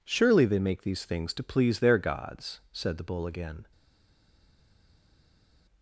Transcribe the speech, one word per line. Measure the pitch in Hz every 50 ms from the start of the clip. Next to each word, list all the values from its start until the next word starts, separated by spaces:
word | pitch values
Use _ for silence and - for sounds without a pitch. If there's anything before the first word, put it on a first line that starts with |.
| _
"Surely | - - - 220 247 226 180 131
they | 101 104 98
make | 95 95 95 -
these | _ 98 95 - -
things | - 87 82 82 82 -
to | - -
please | - - 135 127 120 110
their | - 120 123 120
Gods," | 104 87 80 73 78 - - - - - - - - _ _
said | _ - - 95 82
the | 85 87
Bull | - 92 87 85
again. | 87 82 90 85 78 78 80 101 _ _ _ _ _ _ _ _ _ _ _ _ _ _ _ _ _ _ _ _ _ _ _ _ _ _ _ _ _ _ _ _ _ _ _ _ _ _ _ _ _ _ _